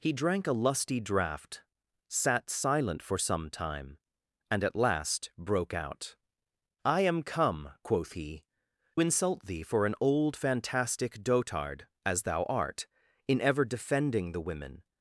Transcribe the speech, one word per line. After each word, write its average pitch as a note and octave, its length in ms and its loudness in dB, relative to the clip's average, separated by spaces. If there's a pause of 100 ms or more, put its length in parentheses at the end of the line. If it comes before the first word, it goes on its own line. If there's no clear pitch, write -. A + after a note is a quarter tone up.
He D#3+ 120 0
drank F3 340 0
a D#3 40 2
lusty B2+ 480 2
draught, F#2+ 640 -2 (480)
sat - 400 0
silent C3+ 540 0
for F#2+ 160 0
some D#2+ 320 0
time, D2 480 -8 (500)
and G2+ 140 2
at G2+ 120 0
last F#2+ 640 0
broke F2+ 380 -2
out: D2 400 -8 (680)
"I D#3+ 180 2
am E3+ 200 2
come," F2+ 520 0 (100)
quoth F2 300 0
he, D#2 300 -10 (560)
"insult E3+ 460 2
thee E2+ 160 -6
for G#2 240 2
an G#2 140 0
old D3 340 4
fantastic B2 880 -2
dotard, D#2+ 640 0 (180)
as F2+ 180 0
thou E2+ 260 0
art, G2+ 380 -4 (420)
in C3 120 2
ever C#3 240 4
defending A#2 680 0
the E2+ 80 -4
women. D2 420 -8 (180)